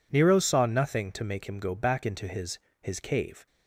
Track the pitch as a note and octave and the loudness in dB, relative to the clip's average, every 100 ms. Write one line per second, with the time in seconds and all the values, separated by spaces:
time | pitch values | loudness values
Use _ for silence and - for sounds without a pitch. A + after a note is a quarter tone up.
0 | _ C#3 E3 F#3+ - C#3 A#2+ A#2 C#3 A2+ | _ 4 6 6 4 2 4 2 0 -2
1 | G2 - G#2+ G2 - G2+ G2 F#2 A#2+ B2+ | -4 -6 -6 -4 -6 -6 -6 -2 -2 0
2 | A2+ F#2+ F#2+ G2 F2 - _ _ - F#2 | -4 -6 -6 -8 -8 -12 _ _ -8 -8
3 | - C3 D#2+ - _ _ | -2 -2 -2 -10 _ _